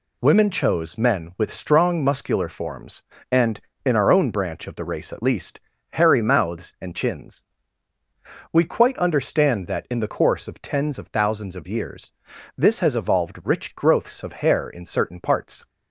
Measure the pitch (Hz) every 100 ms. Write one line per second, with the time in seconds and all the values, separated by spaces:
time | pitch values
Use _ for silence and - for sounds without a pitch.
0 | _ _ 127 196 208 - 123 90 82 -
1 | 120 95 82 - 107 - - 151 175 175
2 | 139 139 - 107 82 - 82 65 57 -
3 | _ - - 127 117 104 _ _ 135 113
4 | 101 185 143 101 90 80 - 85 82 80
5 | - - 123 107 - - _ _ _ -
6 | 165 135 110 135 87 87 - _ 92 -
7 | 123 80 55 - _ _ _ _ _ _
8 | _ _ - - - 160 170 - 190 -
9 | 180 151 - - 147 110 90 90 - 123
10 | 107 - 151 92 - - - 143 151 135
11 | 85 110 104 107 101 90 - 110 80 -
12 | - _ _ - - - 175 - 170 117
13 | 95 92 87 90 92 175 - - 147 131
14 | - - - - 156 104 67 87 87 -
15 | 110 87 - 139 - - _ _ _